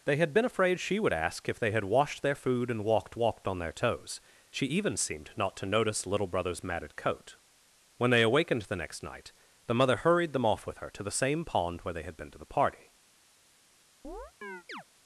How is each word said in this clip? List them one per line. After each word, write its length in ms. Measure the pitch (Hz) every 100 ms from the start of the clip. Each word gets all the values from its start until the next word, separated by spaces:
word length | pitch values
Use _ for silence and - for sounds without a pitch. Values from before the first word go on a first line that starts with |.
They 120 | - 143
had 160 | 165
been 120 | 143
afraid 340 | 240 - 185 180
she 200 | - 202
would 140 | 190
ask 340 | 80 82 - -
if 120 | -
they 120 | 113
had 120 | 107
washed 380 | 98 120 147 -
their 140 | 143
food 360 | 143 131 123 123
and 120 | 113
walked 340 | 104 107 - -
walked 320 | 117 - 101
on 120 | 92
their 120 | 82
toes. 480 | - 120 90 - - - - _
She 140 | - 135
even 300 | 170 202 98
seemed 340 | - 78 78 -
not 200 | 95 -
to 80 | 98
notice 400 | 107 107 104 90
Little 220 | 101 98
Brother's 340 | 92 90 85
matted 340 | 92 85 78 -
coat. 400 | 135 95 - - _ _ _ _ _ _
When 140 | 123
they 120 | 120
awakened 400 | 113 139 170 135
the 140 | 98 95
next 260 | 76 -
night, 300 | 76 65 - _ _ _ -
the 80 |
mother 220 | 117 127 113
hurried 360 | 165 175 170
them 140 | 135 113
off 220 | 95 -
with 120 | -
her 120 | 73
to 120 | -
the 80 | 98
same 340 | - 131 151
pond 360 | 165 104 87 85
where 120 | 92
they 100 | 85
had 120 | 80 80
been 140 | 73
to 80 | 78
the 80 | 78
party. 460 | - 117 - - _ _ _ _ _ _ _ _ _ _ _ 285 392 587 _ 508 480 - - - _